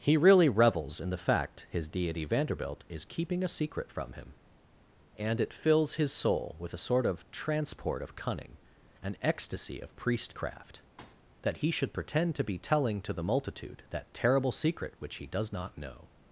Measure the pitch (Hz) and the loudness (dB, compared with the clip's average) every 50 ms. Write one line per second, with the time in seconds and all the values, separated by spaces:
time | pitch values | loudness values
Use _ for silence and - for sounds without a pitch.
0 | - 143 156 151 151 185 196 185 170 139 101 104 117 120 - 85 73 71 73 - | 4 4 4 8 8 10 10 10 8 6 8 8 6 8 6 4 -4 -4 -6 -4
1 | 78 90 90 87 - - 120 85 69 - - - - - - 87 78 76 - 92 | -2 -2 -2 0 2 2 2 2 2 -2 -8 -16 -14 -4 -2 -2 -2 0 -2 0
2 | 87 85 80 82 78 73 113 127 151 - 90 71 67 69 73 - - - 82 78 | 0 0 0 -2 -2 0 0 0 2 0 -2 -4 -2 -6 -6 -8 -10 -10 -8 -8
3 | - - - - 170 - 180 180 185 175 - - 151 151 - - - - - - | -8 -6 -4 -6 -2 -2 -2 -2 -2 -2 -2 -2 -4 -2 -2 -6 -8 -6 -6 -6
4 | 67 62 62 71 - 65 - - - - - - - _ - - - - - - | -6 -6 -10 -14 -14 -14 -18 -20 -20 -20 -20 -20 -20 _ -20 -20 -20 -20 -20 -20
5 | - - - - 107 110 117 113 110 - - - - 156 156 160 156 147 - - | -20 -20 -8 -4 -2 0 2 0 0 -2 -2 -2 2 4 4 4 4 0 0 -2
6 | 151 139 - - - 113 95 69 57 - 76 80 87 85 - 87 - - 120 127 | 0 0 0 0 2 2 2 2 0 -6 -8 -8 -8 -8 -6 -8 -2 2 2 2
7 | 117 104 90 82 - - - - - - 151 156 151 - - - - 82 71 67 | 4 2 0 -2 -8 -14 -12 -6 -2 0 0 0 -2 -4 -6 -4 -4 -4 -2 -2
8 | 73 - - - - 127 107 78 - - - - - - - - - - - - | -6 -10 -10 -6 -4 -4 -4 -4 -8 -12 -18 -20 -20 -20 -20 -20 -20 -20 -20 -8
9 | - 98 104 - - 143 - - - - - 92 - - 71 - - - - - | -6 -6 -6 -2 -2 -2 -2 -2 -4 -6 -6 -6 -6 -6 -8 -8 -10 -12 -14 -4
10 | - 120 120 113 - - - - - 62 50 - - - - - - - _ - | 0 0 0 0 -2 -8 -6 -6 -6 -6 -6 -10 -18 -18 -20 -20 -20 -20 _ -20
11 | - - - - _ - - - - 107 101 - - 165 160 - - - - 95 | -20 -20 -20 -20 _ -20 -20 -4 -4 -4 -2 0 -2 0 0 0 -2 -2 -2 -6
12 | 82 - - 151 175 170 151 - 117 - 95 87 - - 151 151 139 117 104 101 | -6 0 0 0 0 2 0 -2 -2 -2 -2 -4 0 0 2 2 2 0 -2 -2
13 | - - 95 87 85 92 113 135 - - - - - - 73 - - - - 78 | -4 -4 -4 -2 0 0 0 0 0 -4 -8 -8 -12 -12 -12 -14 -12 -8 -8 -8
14 | - - - - - 120 131 139 127 131 - - - 156 165 - - - - - | -8 -8 -8 0 2 4 4 4 2 0 -2 0 -2 -2 -2 -2 -8 -10 -8 -10
15 | 73 - - - 73 71 - 95 110 107 101 90 90 - - - 76 65 62 - | -10 -10 -10 -10 -10 -6 -4 -4 -4 -2 -4 -6 -6 -8 -10 -10 -10 -10 -12 -14
16 | 52 - - - - - | -20 -20 -20 -20 -20 -20